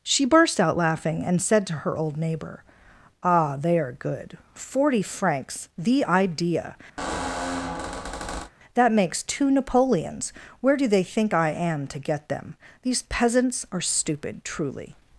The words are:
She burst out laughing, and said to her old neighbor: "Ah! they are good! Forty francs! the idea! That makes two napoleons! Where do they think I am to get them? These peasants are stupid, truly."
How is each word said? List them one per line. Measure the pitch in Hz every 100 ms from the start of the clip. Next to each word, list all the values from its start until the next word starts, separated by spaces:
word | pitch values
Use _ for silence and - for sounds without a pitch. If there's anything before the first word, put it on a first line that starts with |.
She | - -
burst | 262 320 320 -
out | 165 160
laughing, | 165 160 160 160
and | 165 180
said | - 214 190
to | 156
her | 180 -
old | 156
neighbor: | 147 165 160 - - _ _ - - - _
"Ah! | 180 175 151 139
they | 165 170
are | 135
good! | 131 147 143 - - _
Forty | - - 262 294 240
francs! | 175 - 190 143 - - - -
the | 170 269
idea! | - 180 190 151 175 160 - - - - - - - 262 262 - 262 269 262 - - - - - - _ -
That | - 240
makes | 220 175 -
two | - - 277
napoleons! | 269 262 254 262 185 - 135 - - - -
Where | 254 285
do | 269
they | 202
think | 180 - 214
I | 170 160
am | 151 175 151 139
to | 147
get | 139 147 -
them? | 139 - - - -
These | 254 240 -
peasants | - 240 247 254 - -
are | 180
stupid, | - - - 147 - -
truly." | - - 143 113 73 - _